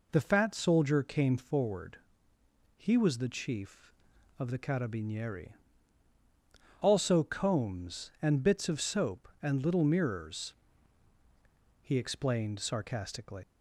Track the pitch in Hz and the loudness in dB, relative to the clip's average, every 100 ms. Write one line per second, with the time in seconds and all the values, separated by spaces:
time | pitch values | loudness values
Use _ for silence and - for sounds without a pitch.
0 | _ 156 - 202 214 - - 165 143 147 | _ 0 2 2 2 0 4 4 4 0
1 | 135 - 135 131 - 147 120 92 85 - | 0 0 2 2 -2 -2 -2 -6 -12 -18
2 | _ _ _ _ _ _ _ _ - 240 | _ _ _ _ _ _ _ _ 2 4
3 | 202 120 123 - - 110 98 - - _ | 4 2 -6 -6 -6 -6 -6 -14 -20 _
4 | _ _ _ - 123 123 - 131 120 113 | _ _ _ -8 -6 -4 -4 -4 -2 -4
5 | 107 110 113 95 - - _ _ _ _ | -4 -4 -6 -8 -12 -20 _ _ _ _
6 | _ _ _ _ _ _ _ - 190 202 | _ _ _ _ _ _ _ 0 4 4
7 | - 175 147 - 196 175 110 92 87 - | 6 2 2 -2 0 2 0 -4 -8 -12
8 | - _ 156 143 131 131 - 151 - 208 | -14 _ 0 2 2 2 -2 -4 -4 -2
9 | 139 113 - _ 143 139 151 180 147 170 | -2 -4 -16 _ -4 0 0 2 4 4
10 | 147 92 78 - - _ _ _ _ _ | 0 -2 -8 -12 -12 _ _ _ _ _
11 | _ _ _ _ _ _ _ _ - 135 | _ _ _ _ _ _ _ _ -2 -2
12 | - - 135 120 107 101 - 117 - 120 | -2 -4 0 0 -2 -4 -4 -6 -4 -8
13 | 98 - - 98 95 _ | -6 -12 -12 -14 -14 _